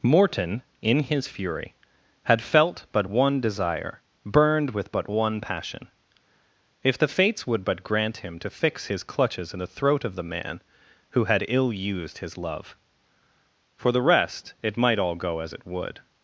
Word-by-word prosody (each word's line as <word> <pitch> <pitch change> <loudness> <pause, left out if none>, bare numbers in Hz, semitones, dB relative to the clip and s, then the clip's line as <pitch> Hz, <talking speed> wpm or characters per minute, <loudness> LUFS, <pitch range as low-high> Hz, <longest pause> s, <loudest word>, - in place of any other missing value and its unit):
Morton 125 - +4 0.2
in 115 +7 +4
his 140 -1 -1
fury 95 -8 -6 0.5
had 115 -1 +5
felt 155 +8 +4
but 105 -3 +1
one 135 +6 +3
desire, 100 -8 -2 0.2
burned 150 +4 +4
with 100 -2 -5
but - - -2
one 110 +1 0
passion. - - -7 1.0
If 130 -1 +3
the 150 - +4
Fates 195 +8 +2
would 115 -6 -1
but - - -2
grant 110 +1 0
him 85 -4 -11
to - - -6
fix - - -1
his - - -4
clutches 85 0 -1
in 90 - -8
the 90 0 -5
throat 140 +6 +1
of 95 - -4
the 90 - -5
man 85 +1 -6 0.5
who - - +2
had - - +3
ill 130 0 +2
used 95 -5 -5
his - - -10
love; - - -8 1.0
for 125 - +2
the 125 0 +2
rest 170 +7 +3
it 110 -2 -2
might 120 -2 +4
all 90 -3 0
go 85 -1 -3
as 80 0 -7
it - - -14
would. 90 +1 -7
110 Hz, 175 wpm, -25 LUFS, 95-135 Hz, 1.0 s, had